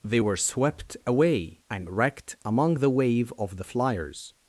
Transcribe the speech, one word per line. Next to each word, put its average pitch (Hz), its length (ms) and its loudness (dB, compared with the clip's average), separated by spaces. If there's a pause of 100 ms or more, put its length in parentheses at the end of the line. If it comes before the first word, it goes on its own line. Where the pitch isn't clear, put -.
They 110 160 2
were 104 200 2
swept - 680 -2
away, 123 640 2
and 92 220 -6
wrecked 113 540 0
among 143 300 2
the 139 160 2
wave 123 480 2
of 98 200 -6
the 92 80 -10
flyers. 107 720 -4 (140)